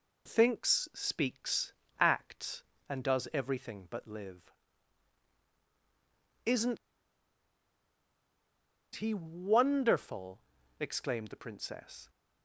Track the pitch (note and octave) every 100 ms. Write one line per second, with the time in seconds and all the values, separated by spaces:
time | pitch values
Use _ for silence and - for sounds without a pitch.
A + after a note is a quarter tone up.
0 | _ _ - - A#3+ A#3+ - - - -
1 | - - C3 - - - - _ _ -
2 | E3+ C3+ _ - - - _ _ _ C3+
3 | C3+ C3 C3 D3 B2 C3 - G2+ F#2 A2+
4 | - G#2+ G2 F2+ - _ _ _ _ _
5 | _ _ _ _ _ _ _ _ _ _
6 | _ _ _ _ - B3 A#3 A#3 _ _
7 | _ _ _ _ _ _ _ _ _ _
8 | _ _ _ _ _ _ _ _ _ -
9 | A3 G#3 D#3+ E3+ F#3 A3 C4+ C#4+ A#3+ E3
10 | - G#2 F#2 F#2+ _ _ _ _ D3 -
11 | D3 A#2+ G#2+ - A#2+ G2+ - - - -
12 | - _ _ _